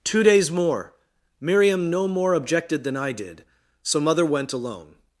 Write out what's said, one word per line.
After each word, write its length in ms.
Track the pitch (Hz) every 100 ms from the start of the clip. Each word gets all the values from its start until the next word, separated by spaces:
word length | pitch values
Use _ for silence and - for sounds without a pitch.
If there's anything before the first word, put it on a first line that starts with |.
Two 200 | - 214
days 280 | 214 202 156
more! 420 | 175 175 117 85 _ _ _ _ _
Miriam 500 | 143 202 202 190 170
no 180 | 175 196
more 260 | 185 185
objected 500 | 170 127 165 165 151
than 120 | 131
I 160 | 135 139
did, 320 | 113 92 80 _ _ _ _
so 180 | - 156
mother 260 | 151 160
went 280 | 165 143 135
alone. 420 | 131 120 95 76 76 _ _